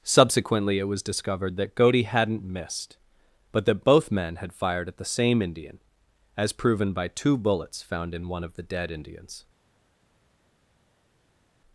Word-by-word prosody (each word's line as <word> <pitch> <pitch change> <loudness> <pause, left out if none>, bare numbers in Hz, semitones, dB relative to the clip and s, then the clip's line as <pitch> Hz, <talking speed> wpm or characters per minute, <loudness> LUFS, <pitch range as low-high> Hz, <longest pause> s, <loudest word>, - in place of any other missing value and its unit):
Subsequently 100 -3 +5
it 95 - -2
was 100 -1 -3
discovered 95 -2 -4
that 100 0 -4
Godey 120 0 +6
hadn't 110 -1 0
missed, 90 -4 -8 0.5
but 110 -2 0
that 95 - +2
both 150 +4 +7
men 85 -5 -2
had 90 -1 -11
fired 90 -1 -3
at - - -12
the - - -10
same 120 -2 +2
Indian 80 -4 -8 0.6
as 105 0 0
proven 105 -4 0
by 90 -1 -3
two 145 +10 +1
bullets 105 -5 -2
found 85 0 -7
in 85 +1 -8
one 90 -1 -6
of 85 0 -13
the 90 - -10
dead 85 -1 -6
Indians. 80 -3 -13
95 Hz, 155 wpm, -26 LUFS, 90-110 Hz, 0.6 s, both